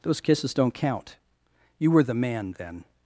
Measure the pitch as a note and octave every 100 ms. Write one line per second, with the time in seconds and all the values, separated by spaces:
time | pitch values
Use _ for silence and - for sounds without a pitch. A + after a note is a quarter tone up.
0 | E3 D3+ - D3+ C3+ - B2+ - C#3+ G#2+
1 | - - _ _ _ _ _ _ D#3 E3
2 | B2+ A#2 B2 A#2 F#2+ - E2+ F2 - _